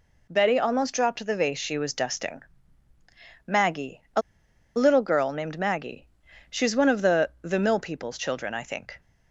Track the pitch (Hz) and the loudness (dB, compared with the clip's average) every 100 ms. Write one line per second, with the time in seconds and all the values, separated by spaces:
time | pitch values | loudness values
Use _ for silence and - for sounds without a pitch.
0 | _ _ _ 180 208 247 226 247 269 262 | _ _ _ 2 4 4 2 0 -2 0
1 | 240 233 208 202 151 143 - 147 147 - | -2 -2 -6 0 0 -2 -4 -4 -4 -2
2 | 123 - - - - _ _ _ _ _ | -4 -4 -8 -10 -20 _ _ _ _ _
3 | _ _ - - - 208 190 156 135 - | _ _ -20 -20 -2 2 2 0 -10 -14
4 | _ - - _ _ _ _ 233 277 277 | _ -4 -4 _ _ _ _ 2 4 4
5 | 190 151 135 147 156 156 190 175 127 - | 4 0 2 -4 -8 -4 -2 -2 -6 -14
6 | _ _ _ - - - 247 226 277 226 | _ _ _ -20 -14 -2 0 4 2 4
7 | 190 170 151 - 170 190 208 214 - 151 | 4 4 2 -4 -4 0 2 0 -2 -8
8 | 117 - - 127 107 113 123 - - - | -8 -6 -6 -4 -6 -8 -8 -12 -12 -20
9 | _ _ _ | _ _ _